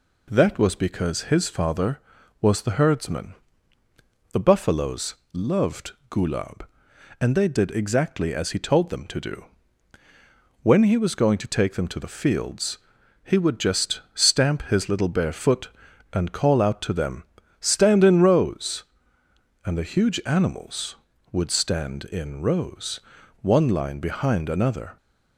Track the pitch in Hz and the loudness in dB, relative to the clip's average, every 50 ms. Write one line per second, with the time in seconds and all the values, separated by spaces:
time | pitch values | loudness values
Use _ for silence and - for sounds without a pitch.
0 | _ _ _ _ _ - 107 113 160 208 - - 107 95 - - 95 90 - - | _ _ _ _ _ -2 2 4 4 4 4 2 0 0 2 -2 -4 -4 -2 -4
1 | 90 87 80 - - - 147 175 - - - - 85 80 80 85 90 113 139 - | -4 -4 -4 -6 -2 0 0 0 0 -4 -4 -2 -2 -2 0 -2 -2 -4 -4 -8
2 | _ _ _ _ _ _ _ _ - 107 101 - - 117 98 - 151 156 151 139 | _ _ _ _ _ _ _ _ 2 2 2 2 -2 -4 0 2 2 2 2 0
3 | - - 85 65 - 95 95 _ _ _ _ _ _ _ _ _ _ _ _ _ | -4 -8 -8 -8 -8 -12 -20 _ _ _ _ _ _ _ _ _ _ _ _ _
4 | _ _ _ _ _ _ - 107 98 180 196 190 - - 82 76 71 67 64 - | _ _ _ _ _ _ -4 2 4 4 4 4 2 -2 0 0 -2 -4 -6 -8
5 | - - - _ _ _ - 87 95 127 180 196 143 85 80 - _ - - _ | -10 -10 -12 _ _ _ -8 -6 -4 -2 -2 -2 -2 -2 -4 -8 _ -18 -18 _
6 | _ _ - 101 92 80 69 58 50 - - - - _ _ _ _ _ _ _ | _ _ -2 -2 -2 0 -2 -6 -8 -10 -16 -20 -20 _ _ _ _ _ _ _
7 | - - - _ 127 120 131 185 202 185 139 117 101 85 - 113 107 101 110 127 | -20 -20 -6 _ 0 2 2 2 2 2 2 0 0 0 0 -4 -4 0 0 0
8 | 156 - _ - 85 82 - 78 82 - - 95 - - 135 165 180 - - 64 | 0 -2 _ -4 -4 -2 -2 -4 -6 -4 -6 -6 -2 0 0 0 2 0 -6 -10
9 | 69 - - - - 58 - - - _ _ _ _ _ _ _ _ _ - _ | -10 -10 -10 -8 -8 -8 -12 -12 -16 _ _ _ _ _ _ _ _ _ -20 _
10 | _ _ _ _ _ _ _ _ _ _ _ _ _ 110 120 196 226 202 226 240 | _ _ _ _ _ _ _ _ _ _ _ _ _ 4 6 6 6 4 4 2
11 | 220 180 - - 117 107 107 98 - - - - 98 95 - - 90 85 - - | 0 -2 0 2 2 2 2 0 -2 -4 0 0 0 0 0 -4 -6 -4 -6 -10
12 | - - - - - 143 110 62 58 - - - - - - - _ _ _ _ | -10 -10 -12 -4 -2 0 0 0 -4 -6 -10 -8 -8 -8 -10 -12 _ _ _ _
13 | _ _ _ _ _ - 190 196 175 160 120 - - 98 92 - - - - - | _ _ _ _ _ 0 0 2 2 0 -2 0 -2 0 0 0 -4 -4 -6 -10
14 | _ _ _ - - - - - 131 143 151 143 - - 107 98 - - 98 95 | _ _ _ 2 2 4 4 4 2 2 2 -2 0 0 0 0 2 0 0 0
15 | 98 87 85 92 85 78 - - - 139 127 - - - _ _ - - - _ | 0 0 0 0 -2 -2 -4 0 2 2 2 2 -2 -18 _ _ -20 -20 -20 _
16 | _ _ - 101 87 85 - - - 143 143 123 101 104 104 - - - 92 85 | _ _ -4 -2 -2 -2 -4 0 2 2 4 4 2 2 0 -2 -4 -4 -2 -2
17 | 78 67 64 76 - _ _ - _ _ _ _ - - - - 196 214 208 196 | -2 -4 -6 -10 -16 _ _ -20 _ _ _ _ -4 -4 2 4 4 4 6 6
18 | 190 190 185 170 175 190 185 160 98 71 - - - - - - - _ _ _ | 6 6 8 6 6 6 6 4 2 0 -4 -10 -10 -10 -10 -10 -12 _ _ _
19 | _ _ _ _ _ _ _ _ _ _ _ _ _ 101 85 82 82 - - 180 | _ _ _ _ _ _ _ _ _ _ _ _ _ -4 -4 -4 -4 -2 0 0
20 | 220 233 - - - - 143 185 185 101 64 50 50 - - - - - - _ | 0 2 0 -4 -4 0 0 2 2 0 -2 -6 -14 -12 -10 -10 -10 -10 -14 _
21 | _ _ _ _ _ _ - 90 87 73 - - - - 90 82 73 67 67 69 | _ _ _ _ _ _ -4 -4 -2 -2 -2 -4 -2 -2 -2 -2 -4 -6 -8 -10
22 | - - - 90 76 73 71 69 78 113 175 185 120 - - - - - - - | -10 -8 -8 -8 -8 -8 -8 -4 -2 0 0 0 -2 -6 -10 -12 -12 -12 -12 -12
23 | _ - - - - _ _ _ - 95 107 151 160 131 98 80 69 69 71 71 | _ -20 -20 -20 -20 _ _ _ 0 2 4 4 4 2 0 0 -2 -4 -6 -6
24 | 76 82 - - - 135 117 87 78 78 78 90 110 131 113 76 57 - - _ | -6 -6 -6 -2 -2 0 0 0 -2 -2 -2 0 0 0 -2 -4 -10 -12 -16 _
25 | _ _ _ _ _ _ _ | _ _ _ _ _ _ _